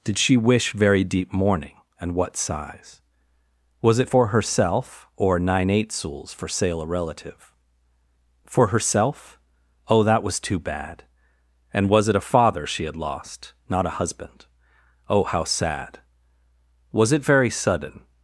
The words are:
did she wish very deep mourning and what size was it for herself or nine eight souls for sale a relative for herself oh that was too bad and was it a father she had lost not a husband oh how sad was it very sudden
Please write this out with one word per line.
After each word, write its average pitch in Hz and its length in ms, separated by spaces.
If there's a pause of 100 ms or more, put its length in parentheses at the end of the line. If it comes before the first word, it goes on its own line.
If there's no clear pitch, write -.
did 101 140
she - 180
wish 120 380
very 101 300
deep 92 280
mourning 95 440 (240)
and 87 160
what 87 200
size - 640 (840)
was 117 160
it 127 100
for 123 200
herself 104 920
or 95 220
nine 92 300
eight 107 220
souls - 400
for - 160
sale 85 340
a 78 40
relative 82 680 (920)
for 123 220
herself 107 720 (480)
oh 113 160
that 110 180
was 95 200
too 98 180
bad 76 460 (680)
and 101 160
was 107 200
it 101 60
a 95 60
father 110 460
she - 160
had 78 140
lost - 560 (160)
not 92 160
a 82 120
husband - 500 (640)
oh 101 140
how 85 220
sad - 540 (920)
was 110 220
it 156 100
very 135 260
sudden 78 560 (180)